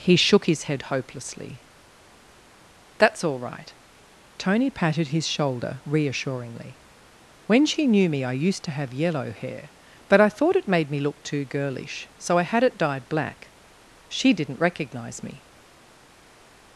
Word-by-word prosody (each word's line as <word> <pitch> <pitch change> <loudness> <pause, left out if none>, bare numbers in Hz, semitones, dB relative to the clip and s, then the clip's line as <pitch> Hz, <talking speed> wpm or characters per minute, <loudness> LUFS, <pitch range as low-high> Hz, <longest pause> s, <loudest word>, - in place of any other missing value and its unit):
He 180 -2 +7
shook 195 +4 +6
his 165 -6 +1
head 140 -4 -6
hopelessly. 135 -2 -8 1.4
'That's - - +4
all 150 -6 -1
right.' 120 -1 -12 0.6
Tony 230 +9 +1
patted 165 - -1
his 160 0 -1
shoulder 130 -2 -3
reassuringly. 135 -5 -4 0.7
'When 250 +9 +6
she 310 0 +1
knew 200 -7 +5
me 140 -4 -2
I 125 - -3
used 175 +9 -1
to 170 - -6
have 140 -4 -7
yellow 160 +2 -2
hair, - - -12 0.4
but 200 - +7
I 210 - +9
thought 295 - +1
it 380 - +1
made 165 -6 +2
me 145 -1 -3
look 145 +1 -4
too 145 -2 -5
girlish, 140 0 -6
so 175 -1 +1
I - - +2
had 230 +7 +1
it 245 -4 +2
dyed 140 -6 -2
black. 155 0 -5 0.6
She 265 0 +4
didn't 150 - -5
recognize 160 -9 -3
me.' - - -14
155 Hz, 150 wpm, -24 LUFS, 140-190 Hz, 1.4 s, I